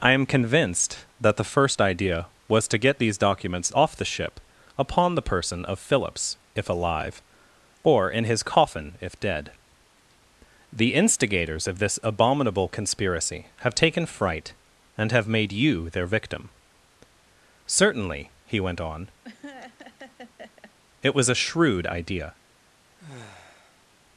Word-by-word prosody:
I 125 +1 +8
am 135 0 +3
convinced 130 - +2
that 105 -1 +3
the 110 - -1
first 140 +6 +2
idea 90 -4 +1 0.2
was 110 0 +3
to - - +1
get 135 +2 +4
these 110 -5 0
documents 95 -4 0
off - - +3
the - - -5
ship - - -5 0.4
upon 175 0 +1
the - - -1
person 90 -1 -3
of - - -5
Phillips, - - -1 0.2
if - - -5
alive, 85 -3 -3 0.6
or - - +5
in 115 +1 -1
his 115 -1 0
coffin 75 -3 +1
if - - -11
dead. - - -4 1.2
The 115 +3 +1
instigators 100 - +2
of 95 -1 -5
this 105 -2 0
abominable 110 - +1
conspiracy - - -3
have 125 - 0
taken 165 +6 +3
fright 95 - -4 0.5
and 110 +1 -1
have 120 -3 +3
made 110 -2 +1
you 100 - +1
their 90 0 -4
victim. 110 +4 -4 1.1
Certainly," 80 -7 +1
he 110 - -2
went 90 -2 -5
on, 80 +4 -9 1.9
"it 135 +1 +2
was 130 -3 +4
a 125 - +3
shrewd 135 - +2
idea. 85 -1 -6
105 Hz, 130 wpm, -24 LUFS, 90-125 Hz, 1.9 s, I